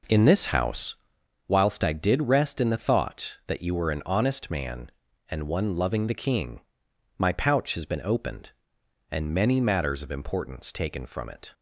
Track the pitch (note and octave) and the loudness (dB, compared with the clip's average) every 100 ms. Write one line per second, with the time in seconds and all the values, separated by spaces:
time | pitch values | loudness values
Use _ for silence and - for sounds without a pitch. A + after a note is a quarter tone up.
0 | - G#2+ A2+ G3+ - C2 A#1 - - - | 4 6 8 6 4 2 0 -2 -6 -8
1 | _ _ _ _ - F#2+ G2+ - E2+ D#2 | _ _ _ _ 0 4 4 2 0 0
2 | G2 C3+ B2 C3+ D3+ - A2+ A2+ - A2+ | 2 2 4 2 2 0 0 0 2 2
3 | B1 - - - - - F2 F2 E2 D2+ | 2 -6 -12 -12 -8 -4 -2 0 0 -2
4 | - F#2+ B2+ C3 - D2+ B1+ A#1+ B1 _ | 0 0 0 -2 -4 -6 -4 -8 -12 _
5 | _ _ _ D#2+ D2 E2+ G#2 F2 F2+ A2 | _ _ _ -6 -2 -2 0 0 0 0
6 | A2 A#2 - A#2+ B1+ A#1 _ _ _ _ | -2 -4 -2 -2 -4 -10 _ _ _ _
7 | _ - F2+ F2 C#3+ C#3+ - E2+ D#2 D2+ | _ -2 -2 0 0 0 -2 -6 -4 -6
8 | F2+ A#2 - G#1+ - _ _ _ _ _ | -2 -2 -4 -10 -16 _ _ _ _ _
9 | _ D#2+ D#2 E2 A2+ C3 A#2 F#2+ D2 C#2 | _ -4 -2 0 2 2 2 2 0 -4
10 | C#2 C#2 C#2 F#2+ C#2 B1+ - - D#2+ C#2 | -6 -6 -4 -6 -6 -6 -6 -4 -6 -6
11 | B1 - A1+ G1+ - _ | -8 -10 -10 -14 -18 _